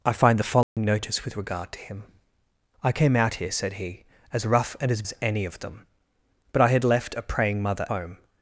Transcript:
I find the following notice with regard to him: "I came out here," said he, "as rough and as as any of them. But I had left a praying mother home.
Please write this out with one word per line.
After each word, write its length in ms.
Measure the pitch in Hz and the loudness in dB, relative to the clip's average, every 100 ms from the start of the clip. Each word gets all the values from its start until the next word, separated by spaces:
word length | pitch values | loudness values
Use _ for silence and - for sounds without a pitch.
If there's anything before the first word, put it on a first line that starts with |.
I 100 | 135 | 0
find 260 | 110 123 113 | 6 6 6
the 40 | |
following 400 | - 123 120 - | 4 2 2 -2
notice 440 | 107 104 - - - | 0 0 -2 -6 -6
with 100 | 107 | -8
regard 380 | 98 90 87 | -6 -8 -8
to 60 | - | -14
him: 240 | - 98 - _ _ _ _ _ _ _ | -14 -14 -14 _ _ _ _ _ _ _
"I 80 | 131 | -4
came 280 | - 151 123 | 2 4 4
out 160 | 113 | 2
here," 180 | - 87 | -2 -6
said 220 | - 98 | -4 -6
he, 320 | 101 92 92 _ _ _ | -6 -10 -10 _ _ _
"as 140 | 120 110 | -6 2
rough 280 | 120 120 - | 2 0 -4
and 100 | 135 | -2
as 120 | 110 | -2
as 100 | 104 - | -4 -6
any 200 | 113 107 | -4 -2
of 140 | 92 - | -4 -8
them. 300 | - - _ _ _ _ _ _ _ | -14 -14 _ _ _ _ _ _ _
But 100 | 139 | 2
I 60 | 120 | 4
had 160 | 131 | 4
left 320 | 123 120 - 120 | 2 2 0 -10
a 80 | |
praying 400 | - - 107 104 | -6 0 0 0
mother 260 | 101 98 92 | -2 -4 -4
home. 280 | 101 85 87 _ _ | -6 -6 -16 _ _